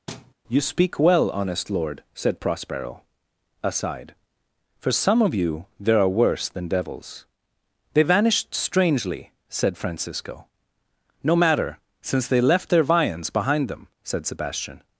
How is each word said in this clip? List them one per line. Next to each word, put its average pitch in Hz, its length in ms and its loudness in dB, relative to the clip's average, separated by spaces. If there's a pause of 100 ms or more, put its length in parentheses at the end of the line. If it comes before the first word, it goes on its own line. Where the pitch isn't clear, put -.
(480)
"You 123 120 2
speak - 400 0
well, 156 300 4
honest 95 400 -4
lord," 80 340 -2 (100)
said 104 240 -2
Prospero 67 640 -6 (600)
aside, 80 500 -6 (640)
"for 131 140 -2
some 220 280 2
of 185 140 2
you 85 320 -2 (140)
there 110 180 4
are 98 240 4
worse 95 260 2
than 87 200 -8
devils." 82 580 -6 (680)
"They 151 100 6
vanished 202 500 2
strangely," 110 800 -2 (160)
said - 280 -2
Francisco. - 680 -8 (800)
"No 151 100 4
matter, 156 460 2 (200)
since - 280 -2
they 127 120 4
left 151 280 2
their 165 160 4
viands 131 440 0
behind 127 400 0
them," 73 200 -10 (160)
said 85 200 -4
Sebastian. - 600 -8 (160)